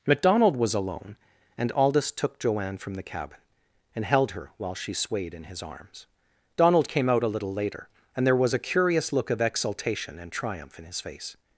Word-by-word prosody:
MacDonald 185 - +6
was 115 -3 +1
alone, 100 0 -5 0.4
and 120 0 -1
Aldous 140 +1 +3
took - - -4
Joanne 95 -2 -2
from 95 0 -9
the 95 - -8
cabin, - - -9 0.6
and 110 - -4
held 135 -3 +3
her - - -11
while - - -6
she - - -7
swayed 90 -3 -3
in 80 -1 -13
his 90 +2 -10
arms. - - -14 0.5
Donald 170 -2 +6
came 140 -5 +1
out 120 -2 +3
a - - +3
little 105 -3 -4
later, 105 0 -5 0.3
and 130 - +1
there 130 -1 +6
was 125 -1 +3
a 130 - +2
curious 170 -3 +1
look 130 -3 0
of 120 -2 -1
exultation 115 -6 -2
and 85 -1 -14
triumph 85 - -7
in 80 - -15
his 85 0 -6
face. - - -9
115 Hz, 195 wpm, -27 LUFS, 95-140 Hz, 0.6 s, MacDonald